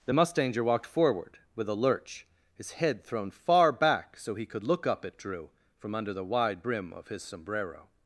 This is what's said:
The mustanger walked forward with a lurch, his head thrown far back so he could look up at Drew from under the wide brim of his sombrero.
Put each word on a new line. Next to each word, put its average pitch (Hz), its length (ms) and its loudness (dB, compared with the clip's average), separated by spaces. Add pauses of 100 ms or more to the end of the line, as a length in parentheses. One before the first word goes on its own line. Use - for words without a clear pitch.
The 127 80 0
mustanger 135 520 2
walked 117 220 2
forward 131 520 0 (160)
with 110 140 -4
a 104 60 -2
lurch, 117 520 -2 (280)
his - 180 -14
head 139 320 -4
thrown 104 260 -6
far 170 420 6
back 131 440 0
so - 180 -8
he 107 120 -6
could 104 180 -8
look 165 220 0
up 113 180 -2
at 92 140 -12
Drew 87 320 -10 (280)
from 104 160 -8
under 104 200 -4
the 95 100 -6
wide 104 380 0
brim 98 340 -6
of 90 140 -16
his 101 160 -10
sombrero. 90 640 -8 (160)